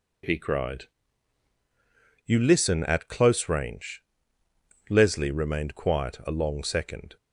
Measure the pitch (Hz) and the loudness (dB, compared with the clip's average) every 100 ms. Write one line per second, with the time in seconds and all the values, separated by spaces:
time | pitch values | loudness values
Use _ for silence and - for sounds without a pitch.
0 | _ _ - 80 - 71 64 67 - _ | _ _ -6 -4 -2 -4 -4 -10 -16 _
1 | _ _ _ _ _ _ _ _ _ _ | _ _ _ _ _ _ _ _ _ _
2 | _ _ - 113 123 175 - 82 78 82 | _ _ 0 2 4 4 4 0 0 -2
3 | - - 123 117 - 78 62 53 - - | -2 2 4 4 -2 -2 -4 -10 -16 -16
4 | _ _ _ _ _ _ _ _ _ 104 | _ _ _ _ _ _ _ _ _ 6
5 | 104 78 71 73 76 76 76 - 90 76 | 6 4 -4 -2 -2 -2 -4 -4 0 0
6 | 67 - - 80 76 73 - 85 - - | -2 -8 -6 -2 -2 -4 -4 -4 -6 -14
7 | - - _ | -14 -20 _